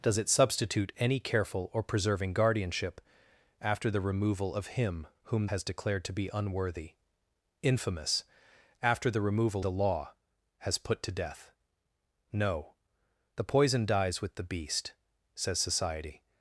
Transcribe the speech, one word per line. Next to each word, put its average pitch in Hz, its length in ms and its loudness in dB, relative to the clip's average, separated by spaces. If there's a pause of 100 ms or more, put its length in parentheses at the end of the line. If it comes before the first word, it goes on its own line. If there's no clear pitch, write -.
Does 107 160 4
it 110 120 0
substitute 113 680 2
any 127 220 2
careful 98 540 0
or 110 100 0
preserving 98 500 0
guardianship 101 680 0 (600)
after 107 300 0
the 104 100 0
removal 98 540 0
of 104 200 -6
him 90 320 -2 (180)
whom 107 220 0
has 98 180 -2
declared 98 420 -4
to - 80 -6
be 98 200 -2
unworthy, 92 600 -4 (720)
infamous, 98 600 0 (580)
after 120 260 2
the 107 120 2
removal 104 440 2
the 95 100 0
law 92 420 0 (460)
has - 200 -2
put - 240 -4
to 95 100 -6
death? 85 400 -8 (800)
No; 98 420 -2 (600)
"the 110 80 -4
poison 131 420 4
dies 98 340 2
with 95 140 -6
the - 80 -8
beast," 87 500 -6 (440)
says - 240 -2
society. 80 640 -4 (160)